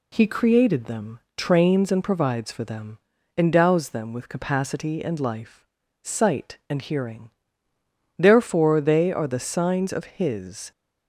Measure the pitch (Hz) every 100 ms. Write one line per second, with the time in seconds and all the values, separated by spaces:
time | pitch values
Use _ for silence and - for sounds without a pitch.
0 | _ - 214 - 233 233 247 143 113 113
1 | 104 117 _ - - 175 175 190 196 190
2 | - 180 139 120 110 - 113 110 107 110
3 | _ _ _ - 170 170 175 180 139 113
4 | 110 117 - 131 - 139 139 143 156 160
5 | 151 165 131 110 117 _ _ _ _ _
6 | - - 214 135 - - _ 143 - 151
7 | 120 113 113 _ _ _ _ _ _ _
8 | _ - 185 233 - 175 156 156 147 156
9 | 175 - 147 127 - - 175 185 190 -
10 | - - 170 104 92 - - _ _ _